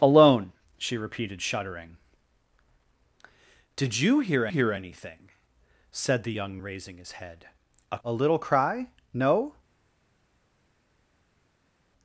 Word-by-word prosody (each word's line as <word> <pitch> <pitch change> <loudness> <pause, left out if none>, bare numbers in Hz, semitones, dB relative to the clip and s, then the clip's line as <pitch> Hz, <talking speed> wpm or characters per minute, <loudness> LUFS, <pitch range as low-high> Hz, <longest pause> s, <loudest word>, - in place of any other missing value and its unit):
Alone," 140 -9 +8 0.3
she 120 - -3
repeated 110 -4 -8
shuddering. 85 -4 -5 1.8
"Did 120 -5 -1
you 245 - +4
hear 140 - 0
hear 125 -7 +1
anything?" 95 -3 -13 0.6
said 125 -4 -1
the 115 - -4
young 100 -3 -7
raising 95 -2 -12
his 90 - -15
head. 85 -2 -17 0.4
"A - - -5
a 120 - -4
little 145 +7 +2
cry? 205 - +1 0.3
No? 140 - +1
115 Hz, 100 wpm, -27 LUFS, 95-140 Hz, 1.8 s, Alone